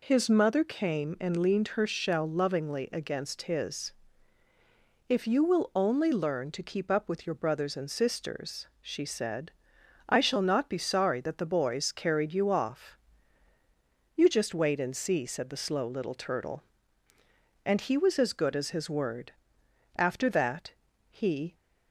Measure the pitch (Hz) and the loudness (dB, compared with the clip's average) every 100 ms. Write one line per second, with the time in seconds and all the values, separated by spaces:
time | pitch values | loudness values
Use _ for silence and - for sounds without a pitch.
0 | - 262 - 214 214 285 320 - 185 156 | 4 2 6 6 6 4 0 -2 -2 -2
1 | 147 180 180 170 180 202 214 - 214 - | -4 -4 -2 2 4 2 2 0 -2 0
2 | - 170 160 165 185 180 156 143 131 170 | 0 0 0 0 0 0 -2 -6 -6 -8
3 | 147 143 143 - - 160 98 - - - | -4 -6 -6 -10 -4 -2 -2 -6 -10 -12
4 | - _ _ _ _ _ _ _ _ _ | -20 _ _ _ _ _ _ _ _ _
5 | _ 247 226 254 320 359 - 190 196 269 | _ 0 2 2 4 4 2 0 2 2
6 | 320 233 156 131 139 - 180 202 185 202 | 2 2 0 -2 -6 -10 -8 -8 0 0
7 | - 165 - 156 160 151 143 143 143 - | 0 -6 -6 -2 -2 0 -2 -6 -8 0
8 | 233 - - - - - - _ - - | 0 0 -8 -8 -10 -12 -14 _ -12 -8
9 | 143 - 117 110 165 _ _ _ - _ | -8 -4 -4 -4 -8 _ _ _ -20 _
10 | - - 269 247 185 202 - 185 - 190 | 2 4 4 2 4 2 0 -4 0 2
11 | 190 127 160 160 165 180 135 131 - - | 2 0 -4 -6 0 2 2 0 -4 -2
12 | 175 156 151 180 196 180 113 123 - - | 0 0 0 0 2 2 0 -6 -20 -20
13 | _ _ _ _ _ _ _ _ _ _ | _ _ _ _ _ _ _ _ _ _
14 | _ - 339 220 208 165 156 143 127 131 | _ 4 4 4 0 0 2 2 -4 -4
15 | - 175 123 - 131 139 - 147 120 131 | -2 -2 -2 -8 -6 -6 -4 -4 -4 -6
16 | 113 131 - 127 - - _ _ _ _ | -8 -8 -6 -6 -6 -10 _ _ _ _
17 | _ _ _ _ _ _ - 202 - 269 | _ _ _ _ _ _ -2 -2 0 2
18 | 381 339 233 - 143 143 143 165 151 147 | 4 4 0 2 0 0 -4 -6 -4 -2
19 | 131 117 - _ _ _ _ _ _ - | -2 -4 -12 _ _ _ _ _ _ 0
20 | 175 - 254 170 123 147 - _ _ _ | 0 2 2 4 2 -2 -14 _ _ _
21 | _ - 208 139 165 _ _ _ _ | _ -4 -2 0 -4 _ _ _ _